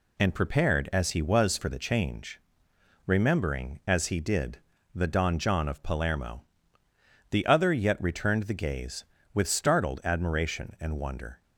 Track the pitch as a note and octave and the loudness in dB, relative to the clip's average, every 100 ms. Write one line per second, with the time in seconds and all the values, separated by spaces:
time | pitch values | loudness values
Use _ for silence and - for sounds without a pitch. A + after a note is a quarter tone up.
0 | _ - G2 - F2+ C#3 D#3+ D2 C#2 F#2+ | _ 0 0 2 0 2 4 2 0 -2
1 | F2 F2 D2+ A2+ G#2 - D#2 C2 - A#2+ | 0 -2 2 2 2 0 -4 -6 -2 -2
2 | D2+ A1+ - - _ _ _ _ _ _ | -2 -6 -14 -18 _ _ _ _ _ _
3 | - F#2+ A#2 E3+ F2 C2+ C2 C#2+ - F2+ | 2 4 4 2 0 -2 -6 -8 0 0
4 | - F2+ D#2 G2 B1+ - _ _ _ F2+ | 2 -4 0 0 -2 -8 _ _ _ -4
5 | F2+ F#2+ F#2 E2+ A2+ F#2 D2+ C#2 - D#2 | 0 2 2 2 0 0 0 -4 -4 0
6 | E2 D2+ A#1+ A#1+ _ _ _ _ _ _ | 0 -2 -6 -12 _ _ _ _ _ _
7 | _ _ _ G#2 - D#3 F3+ D3 G2+ G2+ | _ _ _ 0 4 4 4 2 2 2
8 | F2+ - G#2 G#2+ G2+ G2 D2+ C2+ B1+ - | -2 0 0 0 -2 -4 -4 -4 -8 -12
9 | - _ _ G#2 F#2 - D3 E3 E2+ C2 | -16 _ _ -2 0 0 2 2 0 -4
10 | F2+ E2+ F2 D#2 E2 - A#1 - E2 D2+ | -2 0 0 0 -2 -4 -12 -8 -6 -4
11 | C#2 C2 A1+ - _ | -6 -8 -12 -16 _